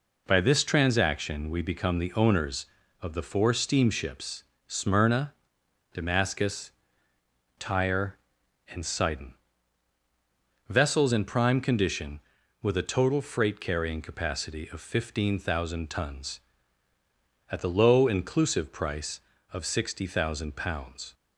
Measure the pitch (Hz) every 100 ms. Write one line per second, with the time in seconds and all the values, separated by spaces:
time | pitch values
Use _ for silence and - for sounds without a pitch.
0 | _ _ - 95 95 143 - 156 131 117
1 | 82 - - 76 78 85 85 82 92 87
2 | 87 110 113 95 73 69 - _ _ _
3 | 90 82 - 101 110 120 - 139 120 -
4 | 73 - - - _ _ _ - - 98
5 | 113 120 147 _ _ _ _ _ _ -
6 | 85 90 95 - 101 - - _ _ _
7 | _ _ _ _ _ _ - 95 92 95
8 | 98 - _ _ _ _ - 87 80 -
9 | 87 73 67 - _ _ _ _ _ _
10 | _ _ _ _ _ _ - 101 143 156
11 | 139 117 95 123 120 131 131 117 92 -
12 | 76 71 _ _ _ _ 104 92 85 -
13 | 131 143 - - 107 101 - 85 82 80
14 | - - 80 73 - 78 80 82 - 117
15 | - - 104 101 - 82 85 82 80 -
16 | 78 67 65 - _ _ _ _ _ _
17 | _ _ _ _ _ - 92 90 117 127
18 | 131 95 - - 160 95 78 - 78 73
19 | 73 - _ _ _ 95 - 117 113 -
20 | 95 92 80 78 78 - 92 76 65 -
21 | - _ _